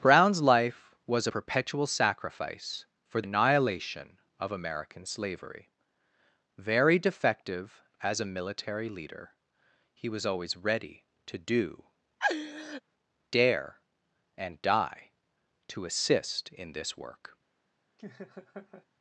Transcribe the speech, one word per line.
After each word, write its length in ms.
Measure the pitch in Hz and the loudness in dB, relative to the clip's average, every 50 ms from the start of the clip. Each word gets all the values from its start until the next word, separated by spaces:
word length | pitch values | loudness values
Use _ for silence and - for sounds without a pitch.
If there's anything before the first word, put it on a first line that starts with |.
Brown's 400 | - 131 139 160 185 208 202 170 | 10 10 10 10 10 6 4 4
life 540 | 147 135 123 117 117 120 - - - - _ _ _ | 6 6 6 6 4 0 -4 -10 -20 -20 _ _ _
was 220 | - 120 120 - 117 | -2 0 0 0 0
perpetual 560 | - 110 - - - 131 131 - - 143 147 | -4 -4 -6 -2 -2 -2 -2 0 -2 -2 -2
sacrifice 1000 | 139 - - 120 107 98 - - 90 - - 76 78 82 - - - - - - _ _ _ _ | -2 2 2 2 2 2 -2 -8 -10 -8 -8 -8 -8 -8 -12 -12 -12 -12 -12 -14 _ _ _ _
for 160 | _ - 117 | _ -4 -4
annihilation 960 | 104 98 101 104 113 131 143 143 131 117 95 82 - - - 82 69 - - _ _ _ _ _ | -4 0 2 4 4 6 6 4 4 2 0 -4 -6 -10 -10 -12 -14 -16 -20 _ _ _ _ _
of 100 | 95 98 | -6 -6
American 540 | 101 92 85 82 78 76 78 _ - 90 90 | -6 -6 -6 -6 -6 -6 -10 _ -16 -14 -12
slavery. 640 | - - - 104 98 90 80 - - - - - _ _ _ _ _ _ _ _ _ _ _ _ _ _ _ _ _ _ | -10 -6 -4 -4 -4 -4 -8 -10 -14 -16 -18 -18 _ _ _ _ _ _ _ _ _ _ _ _ _ _ _ _ _ _
Very 400 | - 98 107 110 120 135 156 170 | -10 -2 2 4 6 6 6 4
defective 840 | 180 170 196 - - - 120 110 _ _ - 95 90 95 110 - - _ _ _ _ | 4 2 0 0 2 2 2 2 _ _ -8 -6 -6 -8 -10 -16 -20 _ _ _ _
as 160 | - 98 107 104 | -4 -2 -2 -2
a 140 | 110 98 | -4 -4
military 560 | 92 92 90 98 101 - - 110 104 107 113 113 | -4 -6 -6 -6 -8 -8 -8 -8 -6 -6 -6 -8
leader 440 | 104 90 78 71 - - 85 - _ _ _ _ _ _ _ _ _ _ _ _ | -8 -10 -12 -14 -14 -16 -16 -18 _ _ _ _ _ _ _ _ _ _ _ _
he 160 | _ _ - 117 | _ _ -8 -6
was 160 | 107 107 95 | -6 -2 -2
always 320 | 104 95 90 87 82 - | -2 -2 -2 -4 -6 -8
ready 460 | 90 92 104 110 113 - - - - _ _ _ _ _ | -4 0 0 0 0 -2 -10 -16 -20 _ _ _ _ _
to 100 | - - | -14 -14
do, 460 | 95 82 - 117 120 101 78 - - _ _ _ _ _ _ _ _ - - 339 302 311 302 294 311 311 311 302 269 _ _ _ _ _ _ _ _ _ _ | -12 -2 0 2 2 2 0 -6 -14 _ _ _ _ _ _ _ _ -2 -2 -2 -2 -6 -10 -12 -14 -14 -12 -14 -14 _ _ _ _ _ _ _ _ _ _
dare 460 | - 120 123 127 110 73 67 76 - _ _ _ _ _ _ _ _ _ _ _ _ | 2 4 4 4 2 0 -4 -10 -16 _ _ _ _ _ _ _ _ _ _ _ _
and 240 | - 95 90 82 - | -10 -10 -10 -10 -4
die 480 | - 95 101 110 95 65 - - - _ _ _ _ _ _ _ _ _ _ _ _ - | 0 2 2 2 2 -2 -8 -16 -20 _ _ _ _ _ _ _ _ _ _ _ _ -12
to 160 | - 110 92 | -10 -10 -8
assist 680 | 85 - - - - 143 101 - - - - - - - | -6 -4 -4 2 2 2 2 0 -6 -10 -10 -10 -12 -16
in 200 | - 92 82 71 | -14 -14 -10 -10
this 220 | 78 78 - - | -8 -8 -8 -10
work. 400 | - 69 60 62 _ _ - - _ _ _ _ _ _ _ _ _ _ _ _ _ - 247 - - 190 - _ 196 185 _ _ 196 196 _ - 185 _ _ _ _ | -10 -14 -14 -14 _ _ -20 -20 _ _ _ _ _ _ _ _ _ _ _ _ _ -18 -18 -16 -16 -18 -18 _ -20 -20 _ _ -18 -18 _ -20 -20 _ _ _ _